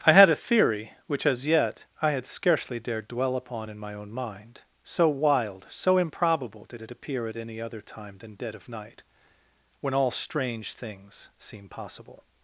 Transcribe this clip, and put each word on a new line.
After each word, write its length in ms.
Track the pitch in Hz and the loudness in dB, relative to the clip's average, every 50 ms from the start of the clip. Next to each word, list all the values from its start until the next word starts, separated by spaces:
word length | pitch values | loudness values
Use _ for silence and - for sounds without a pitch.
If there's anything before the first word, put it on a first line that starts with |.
| - | 6
I 100 | 160 156 | 8 10
had 180 | 185 202 170 | 10 10 10
a 40 | 156 | 8
theory, 580 | - - - 240 233 170 123 107 104 110 - - _ _ | 0 0 0 2 4 4 2 2 -2 -6 -12 -16 _ _
which 220 | - 147 135 - | -6 -4 2 2
as 180 | 151 131 123 131 | 2 2 2 2
yet 400 | 151 160 156 123 110 - - - _ _ - | 2 4 4 4 2 -2 -8 -20 _ _ -2
I 100 | - 151 | 0 0
had 140 | 147 131 120 | 0 0 -2
scarcely 540 | - - - - 180 165 - - - 123 117 | -4 -4 2 4 2 2 2 0 -6 -8 -6
dared 280 | 110 127 113 110 107 | -4 -4 -4 -4 -6
dwell 280 | - 120 120 131 131 127 | -6 -4 -2 -2 0 -2
upon 340 | 127 - - 127 113 110 | -2 -4 -6 -8 -8 -8
in 100 | 107 107 | -8 -10
my 160 | 107 107 104 104 | -10 -8 -8 -8
own 180 | 104 104 101 | -8 -10 -8
mind, 500 | 110 127 127 110 98 101 107 117 120 - _ _ _ _ | -6 -6 -6 -6 -8 -12 -16 -20 -20 -20 _ _ _ _
so 280 | _ - - - 170 156 | _ -4 2 4 4 4
wild, 560 | 147 135 151 147 143 127 113 104 95 95 - | 4 4 4 4 4 4 2 -2 -6 -10 -14
so 300 | - - - - 185 185 | -10 -8 0 2 4 4
improbable 680 | 185 180 160 - - 175 165 165 151 135 110 - 104 110 | 4 2 0 0 0 2 2 2 0 -2 -8 -10 -14 -14
did 180 | - - 107 | -14 -12 -12
it 80 | 113 110 | -10 -12
appear 380 | 120 _ - - 139 123 117 | -12 _ -6 -4 -4 -2 -2
at 80 | 113 110 | -4 -4
any 240 | 113 113 113 113 110 | -6 -8 -8 -8 -8
other 220 | 113 117 117 107 | -8 -8 -8 -10
time 360 | - - - 113 104 101 98 95 | -12 -12 -14 -12 -12 -12 -14 -14
than 160 | - 107 104 | -16 -16 -10
dead 200 | 101 127 113 101 | -8 -8 -8 -8
of 140 | 101 - - | -10 -12 -10
night, 320 | 120 110 107 110 - - _ _ _ _ _ _ _ _ _ _ _ _ _ _ _ _ | -10 -10 -12 -14 -18 -20 _ _ _ _ _ _ _ _ _ _ _ _ _ _ _ _
when 120 | - 139 131 | -2 0 2
all 160 | 139 135 127 | 2 2 2
strange 640 | - - - - - 151 131 123 117 110 104 - | 0 -2 -4 -2 -2 -2 -2 -2 -2 -4 -4 -6
things 580 | - - 123 110 101 95 98 101 - - - - _ | -6 -6 -6 -10 -10 -10 -14 -12 -12 -12 -12 -12 _
seem 300 | _ - - - 101 98 | _ -6 -6 -6 -8 -14
possible. 560 | 92 - - 107 - - - 117 120 123 - _ _ _ _ | -14 -12 -10 -8 -8 -10 -10 -12 -16 -18 -20 _ _ _ _